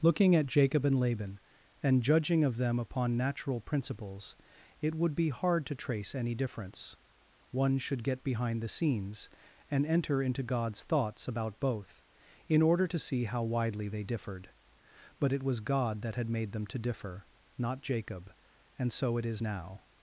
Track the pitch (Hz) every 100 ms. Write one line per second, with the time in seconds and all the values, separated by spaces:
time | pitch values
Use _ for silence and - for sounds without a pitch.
0 | 160 160 190 170 143 147 135 151 139 135
1 | 123 113 98 98 - - _ _ 139 131
2 | 117 160 160 165 147 117 123 120 113 131
3 | 123 120 131 135 143 123 - 147 - 107
4 | 101 98 - - - - - - 156 160
5 | 170 147 165 123 180 170 143 143 - 110
6 | 104 135 120 117 131 - 95 - - -
7 | _ _ _ _ _ 127 135 135 - 131
8 | 120 127 135 117 120 113 110 - 165 117
9 | 98 107 - - - - - 139 151 165
10 | - 139 131 127 123 123 117 107 - 156
11 | 107 - - 117 110 104 135 110 95 -
12 | _ _ - - - 156 160 175 185 139
13 | - 127 113 120 113 117 117 107 104 104
14 | 104 117 - 95 92 - _ _ - -
15 | - - 139 135 135 120 107 139 120 107
16 | 113 117 117 113 107 107 104 127 117 117
17 | 98 92 - _ _ - 120 131 - 120
18 | - 92 95 - _ _ _ - 123 -
19 | 127 117 117 107 110 101 85 95 _ _